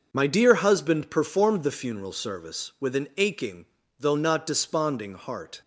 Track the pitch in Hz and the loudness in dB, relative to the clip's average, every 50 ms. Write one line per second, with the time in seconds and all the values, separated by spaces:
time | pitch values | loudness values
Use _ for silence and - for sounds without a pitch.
0 | _ _ - 135 139 147 143 202 240 247 220 180 190 202 208 175 143 156 165 156 | _ _ -2 0 0 2 4 6 6 6 6 6 6 4 4 4 4 0 0 0
1 | 143 - - 160 151 - - 190 208 220 220 185 139 143 127 - - 123 113 101 | 0 0 0 0 0 2 2 2 4 4 2 2 0 -2 -4 -4 -6 -6 -6 -6
2 | 98 95 87 - - 117 98 90 82 80 80 - - - _ _ 135 131 123 139 | -8 -8 -8 -8 -8 -8 -8 -8 -10 -10 -10 -10 -10 -12 _ _ -4 -2 -2 -2
3 | 147 143 _ - 202 208 - - 131 107 90 87 82 _ _ _ _ _ _ _ | -6 -6 _ -2 -2 -2 -2 -4 -8 -8 -8 -12 -20 _ _ _ _ _ _ _
4 | 143 147 147 147 156 160 160 156 160 - 147 - - - - 160 156 151 139 113 | -2 0 0 2 2 2 0 0 -2 -2 -4 -4 -4 -2 -2 -2 -2 -2 -2 -4
5 | 107 98 95 90 - - 123 98 82 - - - _ | -8 -10 -12 -14 -12 -10 -10 -10 -10 -14 -18 -20 _